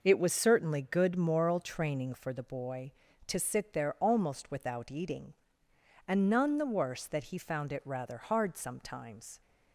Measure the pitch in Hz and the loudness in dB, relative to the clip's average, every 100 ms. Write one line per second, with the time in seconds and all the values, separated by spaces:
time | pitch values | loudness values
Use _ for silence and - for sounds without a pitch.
0 | 190 190 175 - 226 233 160 147 135 170 | 6 6 4 4 4 4 4 -2 0 2
1 | 185 180 165 160 165 175 - - 156 135 | 2 4 2 4 2 0 -4 -2 -2 0
2 | 131 123 131 127 123 131 127 131 135 _ | -4 -6 -8 -8 -8 -8 -6 -8 -12 _
3 | _ _ - 185 - 214 202 160 147 - | _ _ -6 -4 0 -2 0 -2 -2 0
4 | 196 233 165 131 - 139 131 120 - 143 | 4 4 2 -2 -8 -6 -4 -6 -8 -6
5 | 175 135 139 - _ _ _ _ _ - | -6 -6 -10 -20 _ _ _ _ _ -18
6 | - 196 196 233 294 294 294 202 131 127 | 0 4 4 4 4 2 0 0 0 -4
7 | - 151 - 185 - 156 143 139 139 131 | -4 -6 -4 -10 -4 -4 -4 -6 -4 -6
8 | 123 120 - 226 208 - 127 127 - 127 | -6 -10 -2 0 0 -4 -10 -10 -10 -12
9 | 117 104 - - _ _ _ | -12 -16 -16 -20 _ _ _